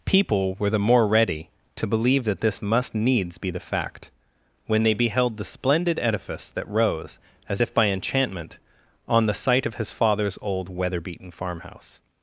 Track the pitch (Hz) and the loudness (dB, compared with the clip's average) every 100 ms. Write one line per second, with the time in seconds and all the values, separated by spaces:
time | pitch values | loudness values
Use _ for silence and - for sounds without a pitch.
0 | - 190 196 98 95 95 101 104 104 123 | 4 4 4 2 0 0 0 2 4 4
1 | 107 110 107 78 - _ _ - 101 110 | 6 4 4 0 -8 _ _ -6 -2 0
2 | 120 135 113 95 110 - 101 113 123 107 | 2 2 0 0 -2 -2 0 0 0 -2
3 | 117 127 90 - 98 87 - 92 82 - | 0 0 -2 -6 -6 -6 -4 -4 -4 -10
4 | - _ _ _ _ _ - 107 110 110 | -20 _ _ _ _ _ -2 2 2 2
5 | 117 110 123 107 - - 127 156 175 156 | 0 2 0 -2 -8 -4 0 2 0 0
6 | 117 104 - 80 - - 90 107 110 80 | 0 -2 -4 -10 -6 -8 -2 2 2 0
7 | 82 - _ _ - 98 117 - 107 95 | -6 -16 _ _ -6 -2 0 2 2 0
8 | - 135 131 92 80 - _ _ _ _ | -2 -2 -2 -6 -10 -14 _ _ _ _
9 | - 113 110 101 - 127 127 - 110 - | 0 2 4 0 2 2 0 -4 -8 0
10 | 113 104 104 - 107 92 92 90 90 87 | 2 2 -2 -4 -4 -4 -4 -2 -2 -2
11 | 87 82 92 - 92 85 85 - - - | -6 -10 -14 -8 -6 -6 -10 -16 -18 -20
12 | _ _ | _ _